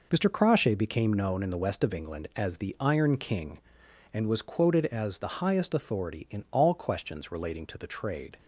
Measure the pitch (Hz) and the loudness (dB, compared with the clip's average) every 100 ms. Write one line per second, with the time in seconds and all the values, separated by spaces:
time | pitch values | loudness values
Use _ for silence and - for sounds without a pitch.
0 | _ 170 196 - 214 226 123 101 110 117 | _ 2 2 4 6 6 4 2 0 2
1 | 110 104 98 95 98 90 95 - 110 87 | 2 4 2 0 -2 0 0 0 0 -2
2 | 78 78 78 - 98 87 98 - 135 151 | -6 -10 -8 -4 -4 -4 -6 -2 0 2
3 | 151 135 - 101 76 82 _ - - - | 2 0 -2 -4 -4 -12 _ -20 -20 -20
4 | - 107 110 110 - - 170 165 151 113 | -8 -4 0 0 0 2 4 4 0 -2
5 | 110 - - - 185 190 175 147 - 101 | -4 -2 -4 -2 0 0 0 -4 -2 -4
6 | 87 78 - 104 - 127 160 170 - 92 | -4 -8 -10 -10 -4 4 4 4 -2 -4
7 | - 76 - 85 85 80 78 - - - | -6 -10 -8 -6 -4 -6 -10 -12 -12 -6
8 | 107 78 67 - | -6 -6 -8 -16